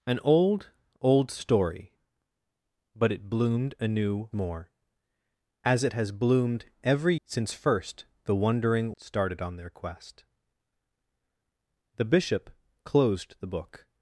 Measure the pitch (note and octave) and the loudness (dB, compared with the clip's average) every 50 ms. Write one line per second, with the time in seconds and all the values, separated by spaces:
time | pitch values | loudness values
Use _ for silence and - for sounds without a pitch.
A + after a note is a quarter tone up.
0 | _ B2+ B2 - - C#3+ D#3 E3 F3+ G3 G#3 G3 - - _ _ _ _ _ _ | _ -2 -4 0 2 4 4 4 4 2 0 -2 -6 -14 _ _ _ _ _ _
1 | - C3 C3+ C3+ C3+ C3 - - - - B2 G#2 F#2 E2+ F2 F#2 F#2+ - _ _ | 2 4 4 4 4 0 -6 -12 0 2 4 4 4 0 -2 -10 -16 -20 _ _
2 | _ _ _ _ _ _ _ _ _ _ _ _ _ _ _ _ _ _ _ A2 | _ _ _ _ _ _ _ _ _ _ _ _ _ _ _ _ _ _ _ 0
3 | A2+ G#2+ G#2 - G2 G2 A#2 A2+ A#2+ A#2 A#2 A#2+ B2+ C#3 - _ A2+ A2 A2 G#2+ | 0 0 0 -4 -6 -6 -2 0 0 2 0 0 -2 -4 -6 _ -4 -2 -2 0
4 | G#2 G2+ G2+ G2+ A2 A2 - G#2 F#2+ F2 E2+ E2 - _ _ _ _ _ _ _ | 0 -2 -2 -4 -6 -6 -6 -4 -4 -4 -6 -8 -12 _ _ _ _ _ _ _
5 | _ _ _ _ _ _ _ _ _ _ _ _ _ B2 B2+ A#2+ C3+ B2+ A2+ A2+ | _ _ _ _ _ _ _ _ _ _ _ _ _ 0 2 2 0 -2 -2 -2
6 | A2 G2 G2+ G2+ A#2+ A#2+ B2+ B2+ B2 A#2+ A#2 A2+ - - _ _ - B2 C#3 C#3+ | -4 -4 -2 0 2 4 4 4 2 0 -2 -4 -8 -14 _ _ 0 0 0 2
7 | D#3 F3+ F3 D#3 _ _ - B2 A2+ - - - - D3 A#2+ F#2 - - - - | 2 0 0 0 _ _ -4 -4 -4 -4 -6 -2 0 0 0 0 -2 -8 -18 -18
8 | - _ _ _ _ - G2+ G2 G2+ A2 A#2 A#2+ A2 A#2 A2+ A2+ A2+ A2+ G#2+ _ | -20 _ _ _ _ -2 0 2 2 2 2 2 2 2 0 0 -2 -4 -8 _
9 | - - - G#2+ G2 F#2+ F2+ E2+ F#2 F2 F2 F2 F2 F2 _ - - F2 F2+ - | -18 -6 -2 -2 -2 -2 -2 -6 -8 -8 -8 -10 -14 -16 _ -10 -10 -10 -10 -12
10 | - - _ - _ _ _ _ _ _ _ _ _ _ _ _ _ _ _ _ | -18 -20 _ -20 _ _ _ _ _ _ _ _ _ _ _ _ _ _ _ _
11 | _ _ _ _ _ _ _ _ _ _ _ _ _ _ _ _ _ _ _ - | _ _ _ _ _ _ _ _ _ _ _ _ _ _ _ _ _ _ _ -4
12 | A2+ A2 C#3+ F#3 - - A2 F#2+ - - - _ _ _ _ _ _ - - C#3+ | 0 2 2 2 2 2 -4 -4 -4 -10 -20 _ _ _ _ _ _ 2 2 4
13 | C3+ A#2 G2 - - _ - _ - F#2 F2 E2 D#2 _ - - _ _ _ _ | 4 4 0 -2 -6 _ -16 _ -12 -8 -8 -10 -10 _ -20 -20 _ _ _ _